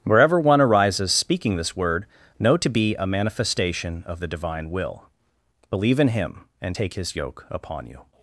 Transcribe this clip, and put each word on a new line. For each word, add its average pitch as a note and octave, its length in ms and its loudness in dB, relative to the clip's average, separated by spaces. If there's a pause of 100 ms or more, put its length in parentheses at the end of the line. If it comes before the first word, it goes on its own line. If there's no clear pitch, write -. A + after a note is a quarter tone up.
Wherever C#3 360 6
one D3 220 6
arises G2+ 500 4
speaking D3 440 0
this E2 200 -6
Word, F2 300 -2 (340)
know A#2+ 180 4
to E3+ 120 -2
be A2 260 0
a F#2+ 100 -4
Manifestation F#2+ 1000 -2
of E2+ 140 -10
the F2 80 -6
Divine D#2+ 440 -6
Will, - 380 -8 (600)
believe A2+ 300 0
in C#3+ 100 4
him, G#2+ 360 -4 (160)
and F#2 140 -6
take F#2+ 200 -4
his F2+ 220 -8
yoke D2 360 -8
upon C#2 360 -10
you." A#1+ 140 -18 (220)